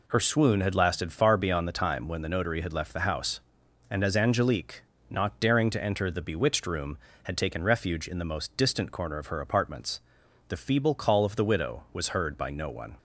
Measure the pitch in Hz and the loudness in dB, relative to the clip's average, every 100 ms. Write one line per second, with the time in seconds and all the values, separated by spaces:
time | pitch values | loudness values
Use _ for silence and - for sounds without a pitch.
0 | _ 120 - 147 147 101 95 92 87 - | _ 0 2 4 6 6 4 4 2 2
1 | 87 - 110 107 95 87 85 - 90 69 | -6 4 4 6 4 2 0 -2 -2 -2
2 | 78 82 80 92 85 80 85 80 76 - | -4 -6 -2 -2 -2 -2 -4 -4 -4 -4
3 | 95 80 - - _ _ _ _ _ 101 | -2 -2 -6 -10 _ _ _ _ _ -2
4 | 98 104 113 120 123 107 - - _ _ | 0 2 2 2 2 0 -4 -20 _ _
5 | _ 101 104 - 113 117 113 101 104 98 | _ -4 -4 0 2 4 4 0 -4 -2
6 | 95 85 80 80 139 - 92 80 71 71 | -2 -4 -6 -2 0 0 -4 -4 -6 -10
7 | - - - 85 95 82 92 120 92 82 | -16 -14 -8 -4 -4 -2 0 0 0 -4
8 | - 90 82 78 - - 131 - 98 - | -4 -6 -4 -6 -8 -2 -2 0 -6 -6
9 | 85 76 76 80 71 101 85 69 - - | -6 -6 -6 -8 0 0 0 -6 -10 -12
10 | _ _ _ _ _ 95 - 139 147 143 | _ _ _ _ _ -8 0 2 2 2
11 | - 104 104 104 104 98 65 58 - 85 | 2 4 4 2 2 2 0 -6 -10 -8
12 | 85 98 80 71 67 71 76 58 57 - | -4 -2 -2 -4 -6 -4 -6 -8 -12 -14